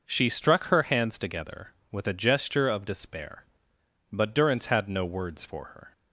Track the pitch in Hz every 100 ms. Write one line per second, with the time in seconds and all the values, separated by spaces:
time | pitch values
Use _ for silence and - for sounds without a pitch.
0 | - - 123 - - 175 - 170 - 127
1 | 113 - 95 82 - - - _ _ 101
2 | 101 92 110 139 - 143 135 104 101 95
3 | - 82 73 - _ _ _ _ _ _
4 | _ 101 107 127 151 123 - 117 101 95
5 | 90 92 90 78 - 76 - - - _
6 | _